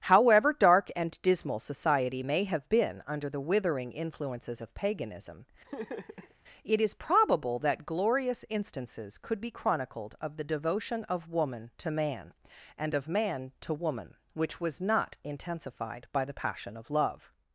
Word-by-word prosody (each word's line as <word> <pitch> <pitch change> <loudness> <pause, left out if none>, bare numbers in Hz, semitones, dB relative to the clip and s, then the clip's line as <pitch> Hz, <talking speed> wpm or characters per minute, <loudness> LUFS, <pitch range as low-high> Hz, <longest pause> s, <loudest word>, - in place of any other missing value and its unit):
However 215 +7 +9
dark 190 -10 +7
and 170 -1 -3
dismal 185 -11 +3
society 130 -1 +2
may 150 +9 +1
have 160 -8 -3
been 230 +2 +2
under 145 -1 -4
the 140 0 -5
withering 160 - 0
influences 135 -7 -5
of 115 - -12
Paganism, 205 +1 -4 1.2
it 220 0 +2
is 215 -2 +4
probable 165 - +3
that 150 +1 0
glorious 235 - +1
instances 125 - -4
could 225 -2 -5
be 235 - -5
chronicled 115 - -3
of 155 0 -7
the 155 - -4
devotion 165 - -2
of 175 -2 -4
woman 130 -9 -2
to 165 - -4
man 150 -4 -3 0.5
and 155 0 -2
of 145 +2 -1
man 165 -10 -1
to 155 - -2
woman, 145 - -5 0.2
which 160 0 -2
was 170 -2 0
not 220 +4 +1
intensified 135 -6 -7
by 135 -2 +1
the 140 0 -10
passion 115 +3 -5
of 115 - -15
love. 150 0 -1
155 Hz, 150 wpm, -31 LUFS, 135-195 Hz, 1.2 s, However